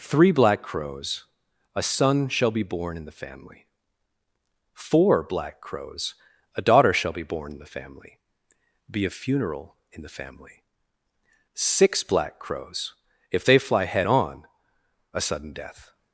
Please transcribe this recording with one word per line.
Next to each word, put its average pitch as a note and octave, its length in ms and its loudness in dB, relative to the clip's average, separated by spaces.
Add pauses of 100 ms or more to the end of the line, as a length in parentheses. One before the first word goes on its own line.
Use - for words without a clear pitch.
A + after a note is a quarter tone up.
Three E3+ 300 6
black A2+ 320 4
crows, C#2+ 600 -8 (500)
a G2+ 80 -2
son C#3 440 0
shall B2 240 0
be A2 120 -2
born E2+ 340 -6
in D#2+ 80 -10
the D2+ 120 -18
family. - 500 -18 (1040)
Four D#3+ 480 4
black D2+ 400 -8
crows, - 540 -12 (400)
a - 60 -4
daughter A#2 300 6
shall - 220 -2
be E2+ 100 -8
born D2+ 300 -8
in C#2+ 60 -14
the D2 180 -16
family. C2+ 420 -16 (720)
be G2+ 160 -2
a F2+ 60 -2
funeral F2 640 -4 (160)
in D#2+ 100 -16
the D2 140 -16
family. - 480 -16 (880)
Six - 500 2
black D#2+ 360 -2
crows, - 560 -10 (340)
if - 160 -2
they C3 140 8
fly G2+ 260 0
head F#2 220 0
on, E2 420 0 (640)
a F2 80 -4
sudden D2+ 320 -6
death. - 400 -16 (220)